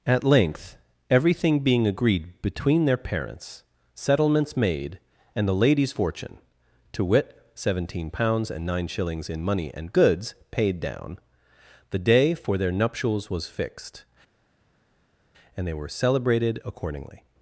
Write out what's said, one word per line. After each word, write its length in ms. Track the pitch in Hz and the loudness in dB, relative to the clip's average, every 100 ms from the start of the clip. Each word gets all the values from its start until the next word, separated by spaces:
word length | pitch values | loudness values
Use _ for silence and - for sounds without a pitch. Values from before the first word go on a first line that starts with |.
At 180 | - 123 | 2 2
length, 540 | 139 139 85 73 - - _ _ _ | 6 4 4 -2 -16 -20 _ _ _
everything 480 | 127 165 175 170 147 | 4 4 2 2 2
being 260 | 135 123 | 4 4
agreed 560 | 110 95 120 92 82 - | 4 2 2 2 -2 -6
between 440 | 101 - 139 160 | -6 0 2 4
their 120 | 151 127 | 2 0
parents, 640 | - 87 58 55 - - _ _ _ | -2 -4 -4 -10 -16 -18 _ _ _
settlements 640 | - - 139 151 151 147 - | -8 0 2 4 2 0 0
made, 420 | 104 76 71 87 _ _ _ | 0 0 -6 -10 _ _ _
and 140 | - 101 | -2 0
the 60 | |
lady's 360 | 95 120 147 135 | 4 4 4 0
fortune 480 | - 90 - - - _ _ _ _ _ | 0 -2 -4 -14 -16 _ _ _ _ _
(to 120 | - | -4
wit, 320 | 90 117 - - _ - | 2 2 0 -16 _ -6
seventeen 520 | 110 90 85 87 80 | -2 -2 -4 -6 -8
pounds 400 | - 113 113 110 | -2 0 0 -4
and 160 | - | -6
nine 220 | 85 90 85 | -4 -2 -4
shillings 420 | - 87 82 78 | -4 -4 -4 -6
in 140 | 80 | -6
money 320 | 90 98 76 | -2 -2 -4
and 180 | - 82 | -10 -4
goods) 440 | 180 143 85 113 - _ | 2 4 2 -6 -16 _
paid 260 | - 104 90 | -2 -2 -2
down, 400 | 80 50 50 92 _ _ _ _ - - _ | -6 -8 -12 -14 _ _ _ _ -20 -20 _
the 80 | 95 | -2
day 340 | 92 120 147 | 4 4 4
for 240 | 165 - 95 | 0 -2 0
their 140 | 92 | 0
nuptials 580 | 92 117 - 117 107 - | 0 -2 -2 -2 -2 -4
was 200 | 87 - | -6 -6
fixed, 560 | - 85 - - - _ _ _ _ _ _ _ _ _ _ _ _ _ _ _ - | -8 -8 -8 -18 -20 _ _ _ _ _ _ _ _ _ _ _ _ _ _ _ -6
and 100 | 90 | -6
they 60 | |
were 160 | 78 73 | -4 -8
celebrated 720 | - 127 135 123 117 117 113 - | -2 0 2 2 2 0 -2 -10
accordingly. 580 | - 80 73 - - _ _ | -8 -6 -6 -10 -18 _ _